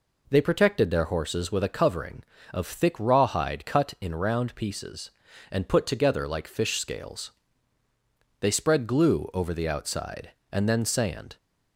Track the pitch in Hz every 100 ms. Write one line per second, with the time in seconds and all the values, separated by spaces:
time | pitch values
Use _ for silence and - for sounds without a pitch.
0 | _ _ _ 139 - - 202 - 95 85
1 | 80 85 82 87 87 101 92 - 165 87
2 | - - - - - 90 87 - 175 -
3 | 110 135 123 85 69 73 - 143 143 -
4 | 92 80 101 117 123 - 107 - - -
5 | - _ _ - - 98 90 170 - 117
6 | 139 76 71 80 - - 113 - - 58
7 | 50 - - _ _ _ _ _ _ _
8 | _ _ _ _ 101 - - 156 113 131
9 | 165 98 - 92 85 82 80 73 - -
10 | - - - _ _ 101 104 113 110 -
11 | 104 73 - - _ _ _